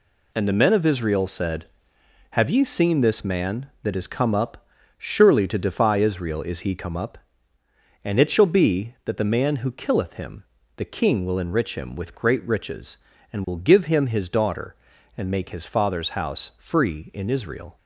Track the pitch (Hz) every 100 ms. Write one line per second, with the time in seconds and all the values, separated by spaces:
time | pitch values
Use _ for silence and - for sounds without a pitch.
0 | _ _ _ - 101 98 143 214 160 135
1 | 110 101 95 - 85 80 - _ _ _
2 | _ _ _ - 113 233 277 - 170 156
3 | 117 - 98 90 90 113 139 _ 107 92
4 | - - 120 101 117 - _ _ _ _
5 | - - 214 127 95 104 90 - 113 104
6 | 107 95 85 76 78 85 98 92 87 85
7 | - - _ _ _ _ _ _ _ _
8 | - 104 127 - 196 185 135 90 113 _
9 | - 107 104 117 139 143 127 - - 220
10 | 92 - 69 55 - _ _ - 104 -
11 | 220 113 90 92 87 104 - - 64 65
12 | - - 117 131 - 107 - 55 - -
13 | _ _ _ 107 92 87 92 196 156 156
14 | 135 110 90 113 107 85 - _ _ _
15 | _ - 95 95 92 87 - 113 104 87
16 | 82 104 78 71 - _ - 165 113 76
17 | - - 98 131 92 64 80 _